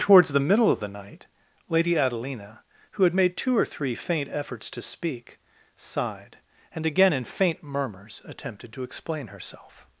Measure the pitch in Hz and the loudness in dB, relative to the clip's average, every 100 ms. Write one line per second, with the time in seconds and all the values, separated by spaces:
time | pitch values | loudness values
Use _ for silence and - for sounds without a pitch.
0 | - 190 160 139 143 214 214 117 104 101 | 10 8 8 2 2 4 4 2 -2 -8
1 | 98 156 - _ _ _ _ 165 165 165 | -12 -16 -20 _ _ _ _ 0 2 2
2 | 131 120 131 120 101 117 _ _ _ - | 0 -2 -6 -8 -12 -18 _ _ _ 2
3 | 180 180 180 180 - 247 147 - 139 117 | 2 4 0 0 0 2 0 -2 -4 -4
4 | - 165 139 151 143 120 - - - - | -2 -4 -2 -6 -6 -6 -6 -4 -6 -4
5 | 170 123 - - _ _ _ - - - | -6 -6 -12 -20 _ _ _ -10 -4 -2
6 | 120 98 104 - _ _ _ 165 160 147 | -2 -6 -14 -20 _ _ _ -4 -2 4
7 | 190 139 117 - 185 156 147 139 131 95 | 4 4 -4 0 0 0 -4 -4 -4 -6
8 | 104 - - 131 131 104 117 131 127 - | -12 -12 -12 -10 -8 -10 -12 -10 -8 -6
9 | - 156 110 101 - - - - - _ | -6 -6 -6 -8 -10 -10 -18 -20 -20 _